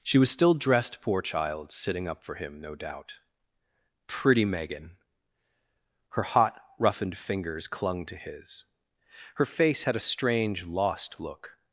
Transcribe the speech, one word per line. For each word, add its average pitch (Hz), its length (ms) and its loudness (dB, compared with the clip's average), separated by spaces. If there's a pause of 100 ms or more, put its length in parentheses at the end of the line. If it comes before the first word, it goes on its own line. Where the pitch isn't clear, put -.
She - 140 2
was 131 140 6
still 170 240 4
dressed 131 480 2
poor 95 200 0
child, 78 500 -6
sitting 90 360 -4
up - 160 -8
for 73 120 -10
him, 73 260 -10
no 76 140 -12
doubt! 73 440 -12 (880)
"Pretty 120 380 4
Megan!" 82 520 -6 (1120)
Her - 140 -2
hot, - 380 4 (180)
roughened 101 380 2
fingers 82 500 -6
clung 92 400 -4
to - 100 -12
his; - 480 -12 (720)
her 147 100 2
face 160 380 0
had 123 120 0
a 110 40 -2
strange, 110 680 0
lost 90 540 -2
look. 78 400 -12 (140)